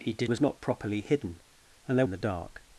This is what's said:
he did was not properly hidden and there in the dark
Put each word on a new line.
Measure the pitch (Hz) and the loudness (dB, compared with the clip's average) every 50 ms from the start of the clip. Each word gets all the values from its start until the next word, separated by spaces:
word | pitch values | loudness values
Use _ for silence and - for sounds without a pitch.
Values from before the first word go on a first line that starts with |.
he | - 123 107 | -4 -4 -2
did | - 127 | -2 0
was | 113 120 117 | 0 2 2
not | 147 147 - - | 2 2 2 -2
properly | - - - - - 107 104 104 | -2 -2 -2 -2 -2 -2 -2 -2
hidden | 101 - 147 139 - 90 85 - - _ _ - _ _ - _ _ - | 0 0 0 0 0 -8 -10 -10 -18 _ _ -20 _ _ -20 _ _ 2
and | 131 127 | 4 4
there | |
in | 131 101 | 4 2
the | 95 | 0
dark | 92 117 107 92 85 85 95 - - - _ - | -2 -2 -2 -2 -2 -6 -10 -14 -20 -20 _ -20